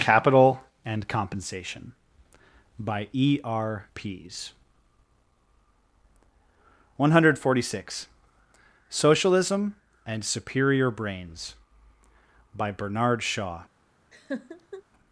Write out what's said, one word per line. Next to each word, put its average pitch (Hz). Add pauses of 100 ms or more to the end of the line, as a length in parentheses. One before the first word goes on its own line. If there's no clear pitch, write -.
Capital 131 (240)
and 110
Compensation. 98 (880)
By 107
E 139
R 110
Pease. - (2500)
One 147
hundred 156
forty 127
six. - (840)
Socialism 185 (280)
and 110
Superior 131
Brains. 95 (1040)
By 104
Bernard 110
Shaw. 90 (1500)